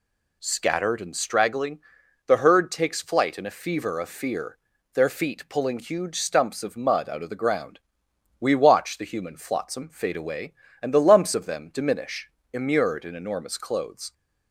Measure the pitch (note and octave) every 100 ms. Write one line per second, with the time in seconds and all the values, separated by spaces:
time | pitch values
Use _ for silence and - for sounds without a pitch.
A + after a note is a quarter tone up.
0 | _ _ _ _ - - E2+ E2 G#2 A#2
1 | F2+ E2 - A2 A2+ C3 C#3+ D3+ _ _
2 | _ _ - B2 D3 F3+ E3+ - D#3+ -
3 | - E3 F#2 - G2 - F3 E3 A2+ E2
4 | F2 - C3+ F#2+ C#2 _ _ _ _ -
5 | C3+ - D#3+ - - D3 C3 A#2+ - E3
6 | F3+ - - D#3+ A#2 - G#2+ A#2 B2+ F#2+
7 | D2 D#2 E2 G2+ A#2 G2 C#2 - _ _
8 | _ _ _ _ B2+ C#3 D3 G2+ - -
9 | G2+ A2 E2+ D#2 - F2 - - E3 -
10 | F#2+ E2+ D#3+ D#2+ E2 _ _ _ B2 C#3+
11 | D3+ G#3 F3 A2 E2+ D#2 D#2+ - C#3+ G2
12 | - - - _ _ B2 C3+ D3+ G#2+ D#2
13 | E2+ F2 F#2 F#2+ C#2+ - - G#2 C#2 -
14 | - _ _ _ _